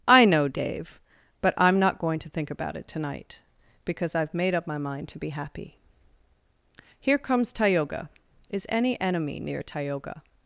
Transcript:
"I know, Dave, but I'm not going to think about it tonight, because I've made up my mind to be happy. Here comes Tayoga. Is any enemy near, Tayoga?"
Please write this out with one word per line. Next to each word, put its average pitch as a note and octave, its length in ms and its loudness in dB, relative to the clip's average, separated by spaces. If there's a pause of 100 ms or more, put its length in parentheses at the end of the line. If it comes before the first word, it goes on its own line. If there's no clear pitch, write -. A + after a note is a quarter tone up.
"I B3 180 10
know, D#3 220 6
Dave, - 520 -6 (420)
but F#3 160 2
I'm F#3 220 6
not F#3+ 200 2
going D#3+ 200 -2
to - 80 -14
think D3 220 -6
about D3+ 260 -6
it - 120 -12
tonight, - 540 -8 (420)
because E3+ 300 -4
I've D#3+ 180 0
made F3+ 220 0
up E3+ 120 -2
my D3+ 120 -6
mind C#3+ 300 -6
to - 100 -14
be D#3 120 -6
happy. - 480 -10 (1200)
Here C#4 180 2
comes B3 340 0
Tayoga. F3 580 0 (380)
Is G3 200 -6
any B3 320 0
enemy E3+ 400 -2
near, D3 220 -6
Tayoga?" C#3+ 600 -8 (220)